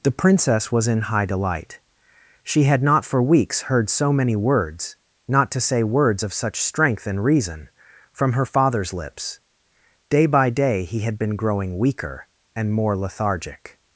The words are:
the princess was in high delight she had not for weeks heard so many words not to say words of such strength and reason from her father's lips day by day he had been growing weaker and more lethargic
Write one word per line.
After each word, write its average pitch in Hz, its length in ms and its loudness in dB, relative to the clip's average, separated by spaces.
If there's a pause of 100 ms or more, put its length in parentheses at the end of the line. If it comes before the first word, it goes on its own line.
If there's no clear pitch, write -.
the 135 80 2
princess 165 600 2
was 117 160 2
in 113 140 2
high 104 260 -2
delight 92 520 -4 (640)
she - 200 2
had 139 180 4
not 147 240 2
for 131 160 0
weeks 131 420 2
heard 120 240 0
so 143 240 0
many 131 240 2
words 101 600 -2 (320)
not 139 240 0
to 127 100 -4
say 120 220 0
words 113 400 0
of 101 100 -8
such - 260 -6
strength - 460 -2
and 101 180 -4
reason 92 460 -2 (420)
from 131 220 -2
her 131 120 0
father's 123 480 0
lips - 460 -10 (680)
day 147 160 4
by 139 240 4
day 117 360 0
he 104 160 -4
had 110 180 -4
been 107 160 -2
growing 98 420 -2
weaker 92 480 -2 (300)
and 107 180 -2
more 107 240 0
lethargic 95 800 -6 (160)